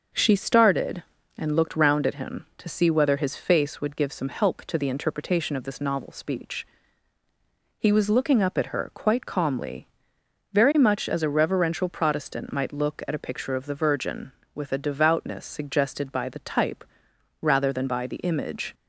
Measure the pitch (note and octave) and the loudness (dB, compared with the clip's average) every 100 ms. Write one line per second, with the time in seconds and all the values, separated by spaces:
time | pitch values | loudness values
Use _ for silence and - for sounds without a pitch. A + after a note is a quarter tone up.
0 | _ - - G3+ - A#3 A3 D#3 - F#3 | _ -2 2 2 4 6 6 4 -2 -6
1 | - _ _ - D3+ D3+ D#3+ D#3 D3+ D3 | -12 _ _ -6 0 2 0 4 4 4
2 | C#3 C#3+ - - - - - - E3+ D#3 | 0 -2 -8 -8 -12 -14 -14 0 2 4
3 | C#3+ C#3 C#3+ - - F3 C#3+ - D3 - | 2 2 -2 -4 2 2 2 -4 -6 -2
4 | C#3 - C3+ - G3 - - D#3 C#3 B2 | -4 -2 -8 0 0 -2 -4 -2 -2 -2
5 | - - - F3 - C#3 C#3 - C#3+ C#3 | -4 -4 -2 -2 -2 -4 -6 -4 -4 -4
6 | - - - C3+ - - - _ _ _ | -6 -12 -6 -6 -6 -12 -12 _ _ _
7 | _ _ _ _ _ _ _ _ G#3+ G#3 | _ _ _ _ _ _ _ _ 2 2
8 | G3+ A3 C4 B3 F#3+ - B2 G#2 - - | 4 2 4 2 4 0 -2 -4 -6 -2
9 | - B3 - - D#3+ C3 C2 B1+ - _ | 0 0 -2 -2 0 -2 -4 -10 -14 _
10 | _ _ _ _ _ G3+ B3 D4+ A#3 G#3 | _ _ _ _ _ 2 4 6 4 4
11 | - E3+ D#3 D3 D#3+ F#3 E3 E3 F3+ - | -2 -2 0 2 2 2 0 0 -4 0
12 | D#3 D3+ - - - C#3 C#3 C#3+ D3 - | 0 0 -4 -8 -6 -4 -4 -2 -2 -2
13 | - D3 - C3 - C3 C#3 C#3+ D#3 C#3+ | -8 -6 -6 -8 -4 -6 -6 -2 0 0
14 | - A#1+ C3+ _ _ - C#3+ C#3 C#3+ C#3 | -2 -6 -12 _ _ -10 -6 -4 -2 2
15 | D#3 E3 - G2+ - - C#3+ D3 C#3 - | 2 2 -2 -10 -10 -10 -2 0 0 -4
16 | C#3 C3 B2 - - - D#3 - - _ | -4 -4 -6 -8 -4 0 0 -4 -16 _
17 | _ _ _ _ D#3 C3+ C3+ C3 C3 B2 | _ _ _ _ 2 2 2 0 -2 -2
18 | B2 - F3+ D#3+ F2+ - - - | -4 -4 -2 -2 -4 -8 -10 -12